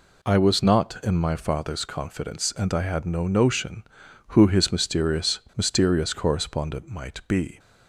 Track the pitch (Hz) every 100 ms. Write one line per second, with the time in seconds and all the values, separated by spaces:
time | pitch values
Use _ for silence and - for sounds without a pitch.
0 | _ _ - 98 98 95 98 107 - -
1 | 110 90 80 80 - 76 76 76 - -
2 | 67 - - - - - 95 85 92 82
3 | 85 85 87 98 127 - - 110 - -
4 | - - _ 113 101 95 - 90 - 82
5 | 80 80 - - _ - - - 92 87
6 | 78 - 87 76 - 78 76 71 - 90
7 | 65 - _ 98 78 - _ _